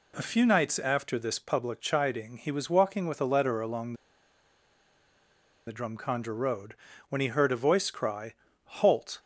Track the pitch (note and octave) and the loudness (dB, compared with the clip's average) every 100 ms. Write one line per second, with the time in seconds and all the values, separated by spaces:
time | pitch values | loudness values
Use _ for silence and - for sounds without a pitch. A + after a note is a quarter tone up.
0 | _ - - A#3 A#3+ F#3+ D3+ - C3 C#3 | _ -10 -2 2 6 6 4 -2 0 -2
1 | - A#2+ A2+ - - C#3 A#2+ A2+ - D3+ | 0 -4 -2 -6 -2 -2 -2 -8 -2 0
2 | C#3 A#2 G#2+ A#2+ - C#3+ C3+ F3 F#3+ G3+ | 0 -2 -10 -10 -6 -6 2 4 4 0
3 | F3 D3 C3 C#3 C3+ A2+ A2+ A#2 A#2+ A#2 | -4 -2 2 2 2 0 -2 -4 -6 -10
4 | _ _ _ _ _ _ _ _ _ _ | _ _ _ _ _ _ _ _ _ _
5 | _ _ _ _ _ _ - A2 A#2 A2 | _ _ _ _ _ _ -14 -8 -8 -6
6 | - A#2+ A2+ A2 C3+ G#2+ G#2 - - - | -4 -4 -4 -2 -2 -2 -8 -20 -20 -20
7 | _ C#3 C3+ B2+ C#3 B2 C3+ F#3+ - - | _ -2 -2 2 2 4 4 2 0 -4
8 | A2+ G#2 A2+ _ _ _ _ - G#3 A2+ | -4 -4 -12 _ _ _ _ 2 4 4
9 | - - | -2 -16